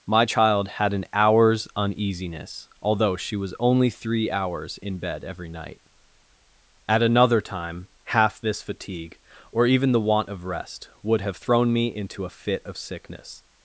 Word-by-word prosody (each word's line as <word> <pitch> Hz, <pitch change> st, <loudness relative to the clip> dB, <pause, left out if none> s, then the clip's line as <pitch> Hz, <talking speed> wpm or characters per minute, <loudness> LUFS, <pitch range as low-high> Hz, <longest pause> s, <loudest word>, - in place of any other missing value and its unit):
My 110 Hz, +3 st, +5 dB
child 110 Hz, -4 st, +3 dB
had 100 Hz, 0 st, -1 dB
an 95 Hz, -2 st, -3 dB
hour's 110 Hz, +1 st, +5 dB
uneasiness, 100 Hz, -5 st, -5 dB
although 105 Hz, -2 st, +1 dB
she 105 Hz, -, -6 dB
was 100 Hz, -2 st, -5 dB
only 125 Hz, +1 st, +4 dB
three 115 Hz, 0 st, -2 dB
hours 95 Hz, -2 st, -4 dB
in 95 Hz, -2 st, -6 dB
bed -, -, -7 dB
every 90 Hz, -3 st, -10 dB
night. 80 Hz, -1 st, -13 dB, 1.1 s
At 110 Hz, +1 st, +4 dB
another 120 Hz, 0 st, +6 dB
time 90 Hz, -3 st, -8 dB, 0.2 s
half 110 Hz, -2 st, +2 dB
this 110 Hz, -2 st, -2 dB
fatigue, 85 Hz, -5 st, -10 dB, 0.3 s
or 120 Hz, +1 st, +3 dB
even 130 Hz, +1 st, +4 dB
the 120 Hz, -2 st, +3 dB
want 110 Hz, 0 st, +1 dB
of 95 Hz, -3 st, -10 dB
rest, 90 Hz, 0 st, -8 dB
would 110 Hz, 0 st, +1 dB
have 100 Hz, -2 st, -5 dB
thrown 120 Hz, +5 st, +2 dB
me 115 Hz, 0 st, +2 dB
into 100 Hz, -3 st, -8 dB
a 90 Hz, -, -7 dB
fit -, -, -5 dB
of -, -, -11 dB
sickness. -, -, -12 dB
105 Hz, 165 wpm, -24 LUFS, 95-115 Hz, 1.1 s, another